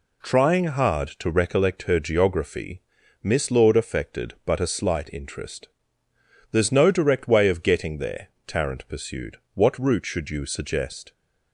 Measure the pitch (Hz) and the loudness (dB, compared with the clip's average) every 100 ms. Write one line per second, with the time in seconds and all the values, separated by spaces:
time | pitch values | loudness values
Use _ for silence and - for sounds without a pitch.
0 | _ _ - 127 139 180 170 135 123 78 | _ _ 0 2 4 2 -2 0 0 0
1 | 69 - 90 82 87 98 95 - - 85 | -4 -6 0 0 0 0 0 -2 -2 -2
2 | 78 80 95 85 71 - 50 - _ _ | 0 2 2 0 -6 -10 -12 -14 _ _
3 | _ _ 95 131 - 123 110 113 - 82 | _ _ -2 -2 2 4 6 4 0 -6
4 | 73 - 60 - - 82 85 - 101 80 | -6 -8 -10 -8 -4 -2 -2 -2 -2 -2
5 | 73 71 69 - - - - _ _ _ | -6 -12 -12 -12 -14 -16 -20 _ _ _
6 | _ _ _ _ _ 110 107 131 165 185 | _ _ _ _ _ 0 2 4 4 4
7 | 143 131 - 110 101 85 95 87 82 76 | 2 0 4 4 4 2 2 0 0 -6
8 | 64 50 - _ - 82 71 65 - - | -8 -8 -16 _ -6 -4 -4 -6 -10 -12
9 | - 67 57 - _ - 113 - 131 92 | -10 -10 -12 -16 _ 0 2 2 0 0
10 | - 90 73 76 69 - 71 76 65 - | -2 -8 -6 -8 -6 -8 -4 -4 -4 -10
11 | - _ _ _ _ | -20 _ _ _ _